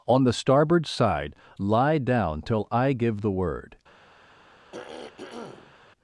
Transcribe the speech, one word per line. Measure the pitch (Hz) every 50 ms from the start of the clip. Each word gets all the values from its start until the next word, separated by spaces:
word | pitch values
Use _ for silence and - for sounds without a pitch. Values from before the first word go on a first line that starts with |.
| _
On | - 120 131 135
the | 123 110
starboard | - - - 131 143 160 151 170 175 147
side, | - - - 127 104 85 73 73 73 - - - - -
lie | - 98 101 110 117 131 147 160
down | 151 123 120 123 120 98 82 76 76
till | - - 117 107 101 _
I | 110 120 127 139 143
give | 113 120 117 110 104
the | 104 107
word." | 95 92 92 82 67 60 - - - _ _ - - - - - - _ - _ - _ - - - - - - - - - - - - - - - - - 180 208 240 220 - - - - - - _ - _ _ _